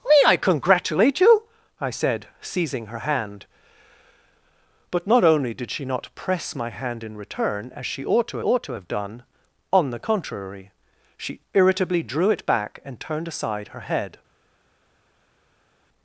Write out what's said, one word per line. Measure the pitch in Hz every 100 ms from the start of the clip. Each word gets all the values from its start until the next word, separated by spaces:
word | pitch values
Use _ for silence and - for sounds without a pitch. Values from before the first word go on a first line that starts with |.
"May | 494 587 320
I | 185
congratulate | - 156 175 180 - 156 247 -
you?" | 381 440 _ _ _ _
I | 131
said, | - 143 113 - _
seizing | - 185 160 123 107
her | 117
hand. | 135 139 104 101 - _ _ _ _ _ _ _ _ _ _ _ _ _ _
But | 175 190
not | 240
only | 175 156 127
did | 107 120
she | -
not | 131 131 -
press | - - 180 -
my | 139 117
hand | 101 127 117
in | 110
return, | 107 101 - 214 104 117
as | -
she | - -
ought | - 220 233
to | 123
ought | 147 247
to | -
have | 113 92
done; | 113 101 117 _ _ _ _ _
on | 190 143
the | 120
contrary, | - 214 - 107 98 98 95 _ _ _ _ _
she | - - _
irritably | 202 185 185 175 180
drew | 120 143 190
it | 202
back | - 120 104 -
and | 143 120
turned | - 156 170
aside | - 127 104 104
her | 123
head. | 120 156 98 - _ _ _ _ _ _ _ _ _ _ _ _ _ _ _ _ _ _